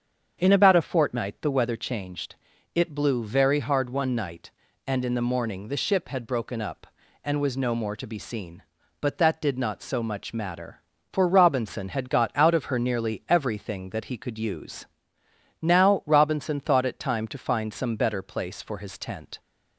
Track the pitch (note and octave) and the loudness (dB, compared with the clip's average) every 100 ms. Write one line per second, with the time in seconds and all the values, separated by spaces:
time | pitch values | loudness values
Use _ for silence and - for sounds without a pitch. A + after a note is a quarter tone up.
0 | _ _ _ _ F#3 G3 F#3+ F3 - F3 | _ _ _ _ 4 6 8 6 4 2
1 | D3 B2 G2+ - D3+ C3+ A#2+ A2+ - A2+ | 2 0 -4 -2 0 2 0 -2 -4 -6
2 | F#2 F2+ - - _ _ _ E3+ E3+ D3 | -6 -10 -14 -16 _ _ _ -2 -2 0
3 | D3 B2 G#2+ C3 C3+ D3 B2 C3+ B2+ C3 | 0 0 0 2 2 2 0 -2 0 -2
4 | C3 A#2+ F2+ E2 - _ _ _ - C3 | -2 -2 -4 -10 -18 _ _ _ -4 -2
5 | B2 B2 A#2+ B2+ A2+ F#2+ G#2+ C#3 - G3 | 0 0 0 0 -2 -6 -6 -6 -2 -2
6 | - C3+ A2+ A#2+ A#2 A#2 G2+ D#2 - _ | -2 -8 -4 -4 -2 -6 -6 -8 -18 _
7 | _ _ C#3+ D3 C#3+ B2+ B2+ A#2 G#2+ G#2+ | _ _ -4 0 0 0 -2 -2 -4 -6
8 | A2 G#2+ - A2+ F2 E2+ _ _ _ _ | -8 -10 -8 -8 -8 -14 _ _ _ _
9 | C#3+ - D#3+ D#3 D3+ B2+ A#2 G2+ - B2+ | -4 2 2 2 -2 0 -2 -4 -4 -4
10 | A2+ G#2 - A2+ G2+ F2 E2+ - _ _ | -2 -6 -6 -6 -6 -8 -12 -16 _ _
11 | _ - F3+ F#3+ F3 C#3 A2 - F#2+ C#3 | _ 0 4 6 6 4 -2 -6 -4 -4
12 | B2+ C3+ A#2 - D#3+ E3 - B2 B2 A#2+ | 0 2 2 4 4 4 0 -2 0 0
13 | A2+ G#2+ - F3 C#3 G#2+ - G2 F#2 A2 | -2 -4 0 0 2 -4 -6 -8 -6 -8
14 | - A#2+ B2+ A2 A2 E2 D2 - - _ | -6 -8 -8 -4 -4 -4 -10 -14 -18 _
15 | _ _ _ _ _ _ E3 F3 F#3+ G3+ | _ _ _ _ _ _ 2 4 4 2
16 | - D3 D3 D3+ - C#3+ - C3 B2 - | 4 4 6 2 -2 -4 2 2 2 -4
17 | D3 A#2 A2+ C#3 - A#2 A2 - B2 A2+ | -4 -2 -4 -6 -2 -2 -2 -4 -4 0
18 | A#2+ G2+ - - F#2 - - G2+ G2+ - | 0 0 -6 -6 -6 -8 -10 -8 -8 -10
19 | - F2 D#2 - _ _ _ | -8 -8 -10 -16 _ _ _